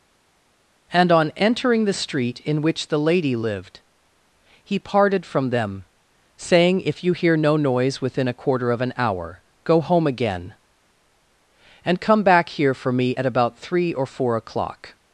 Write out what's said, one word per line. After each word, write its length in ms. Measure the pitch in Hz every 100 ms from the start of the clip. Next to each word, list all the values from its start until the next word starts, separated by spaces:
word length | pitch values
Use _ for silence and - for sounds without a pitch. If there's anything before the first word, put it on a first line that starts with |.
| _ _ _ _ _ _ _ _ _
And 200 | 175 180
on 200 | 165 156 -
entering 480 | 208 240 254 226
the 80 | 208
street 480 | 190 - 151 123 -
in 220 | - 151
which 260 | 160 160 -
the 100 | 151
lady 380 | 151 180 147 120
lived, 440 | 110 101 95 - _ _ _ _ _ _ _ _
he 160 | - 196
parted 480 | - 202 202 190 -
from 240 | 151 131
them, 340 | 120 104 98 - _ _ _ _ _
saying 420 | - 175 175 185
"If 240 | - -
you 80 | 180
hear 240 | 170 170 160
no 220 | 151 151
noise 420 | 139 123 131 131
within 260 | 131 - 127
a 80 |
quarter 360 | 120 - 127 120
of 100 | 117
an 140 | 127 123
hour, 460 | 120 92 82 87 _ _
go 160 | - 165
home 260 | 147 175 156
again, 480 | 123 117 90 92 - _ _ _ _ _ _ _ _ _ _ _ -
and 160 | 165 180
come 220 | - 214
back 280 | 190 175 170
here 240 | - 143
for 180 | 127 131
me 240 | 127 127 127
at 100 | 131
about 320 | 120 120 -
three 360 | - 175 175
or 100 | 131
four 320 | 135 - 127 113
o'clock." 580 | - 113 87 - - _ _